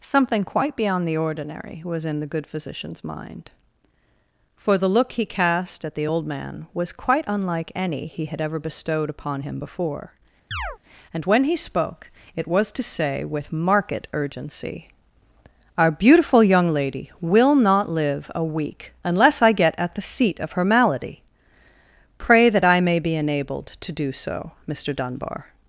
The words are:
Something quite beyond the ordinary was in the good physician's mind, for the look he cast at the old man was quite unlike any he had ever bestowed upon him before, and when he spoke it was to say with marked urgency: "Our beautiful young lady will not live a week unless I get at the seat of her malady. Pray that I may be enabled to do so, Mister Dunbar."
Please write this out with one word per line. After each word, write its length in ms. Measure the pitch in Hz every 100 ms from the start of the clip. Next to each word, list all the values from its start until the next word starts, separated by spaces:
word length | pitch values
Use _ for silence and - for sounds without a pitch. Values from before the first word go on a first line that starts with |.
Something 420 | - 277 254 214
quite 320 | 190 - 294
beyond 320 | - 208 185 170
the 100 | 156
ordinary 640 | 160 156 147 160 - 160
was 220 | 175 165
in 140 | 160 151
the 80 | 147
good 200 | 160 151
physician's 560 | 156 - - 160 170
mind, 480 | - - - - - _ _ _ _ _ _ _ _ _ _ _
for 200 | - 190
the 120 | 190
look 220 | 208 254
he 140 | - 214
cast 580 | - 175 170 180 -
at 80 | 156
the 140 | 151 151
old 200 | 165 156
man 420 | 139 139 151 160
was 200 | 175 175
quite 320 | - - 269 -
unlike 440 | 208 190 165 165 -
any 300 | 185 139 160
he 200 | - 156
had 140 | 160
ever 200 | 156 156
bestowed 500 | 156 - - 156 151
upon 340 | 147 147 139
him 180 | 139 135
before, 540 | 139 - 170 143 - _ _ _ _ - 831 - _ - _
and 140 | 165 175
when 180 | 220
he 140 | 269 349
spoke 520 | - 180 156 - - - - -
it 120 | 165
was 240 | 180 214
to 100 | -
say 440 | - - 151 135 147
with 260 | 147 139
marked 560 | 156 175 202 - 107 -
urgency: 760 | 151 143 127 139 - - - - _ _ _ _ _ _ _ _ -
"Our 160 | 165
beautiful 500 | 151 214 339 302 240
young 300 | 208 185 175
lady 380 | 147 139 139 143 -
will 340 | 165 208 262
not 360 | 294 208 196 -
live 420 | 160 147 143 143
a 100 | -
week 500 | 165 156 151 - - _
unless 380 | 180 175 262 -
I 100 | 226
get 220 | 202 160 -
at 160 | 175
the 80 | -
seat 380 | - - 233 -
of 140 | 156
her 100 | -
malady. 580 | 185 226 233 131 - 143 _ _ _ _ _ _ _ _ _ _
Pray 300 | - 233 233
that 160 | 202
I 160 | 180 180
may 180 | 175 170
be 160 | 160
enabled 600 | 160 151 147 139 139 - -
to 100 | -
do 220 | 156 139
so, 380 | 127 - - 160 _ -
Mister 280 | 143 -
Dunbar." 560 | 139 127 127 - - - _